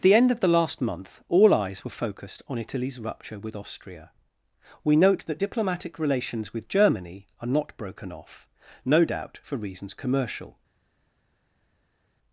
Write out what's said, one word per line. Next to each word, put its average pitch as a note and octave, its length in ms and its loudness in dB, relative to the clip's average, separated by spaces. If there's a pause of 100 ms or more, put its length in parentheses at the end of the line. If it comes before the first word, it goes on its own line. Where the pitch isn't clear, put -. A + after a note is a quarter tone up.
at - 20 -4
The F#3+ 120 8
end A#3+ 160 6
of A#3 80 -2
the F#3+ 80 2
last E3+ 340 2
month G2 480 -6
all F#3+ 240 8
eyes G2 300 -2
were A#2+ 80 -8
focused - 560 -8
on C3 100 -4
Italy's B2+ 420 -6
rupture A2 380 -10
with G#2+ 180 -8
Austria F2 540 -12 (760)
(we D3+ 120 4
note F#3 320 4
that D3+ 120 -6
diplomatic F#3+ 640 -4
relations C3 540 -2
with A2 160 -8
Germany G2+ 580 2 (140)
are B2 60 -8
not C#3+ 280 0
broken G2 340 -10
off, - 380 -16 (380)
no D#3 180 6
doubt F2 400 -4
for C3+ 140 -6
reasons G2 360 -8
commercial). B2 640 -4 (1800)